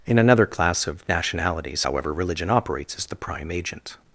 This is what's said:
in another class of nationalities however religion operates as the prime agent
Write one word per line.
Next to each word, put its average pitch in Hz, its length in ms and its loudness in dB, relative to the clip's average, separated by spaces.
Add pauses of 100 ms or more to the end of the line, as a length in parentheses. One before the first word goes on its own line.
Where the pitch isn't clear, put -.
in 117 100 4
another 117 300 8
class 87 400 0
of 78 200 -8
nationalities 82 760 -2
however 69 340 -2
religion 85 380 -4
operates 78 480 -2
as - 80 -8
the - 100 -8
prime 78 340 -10
agent - 460 -8 (180)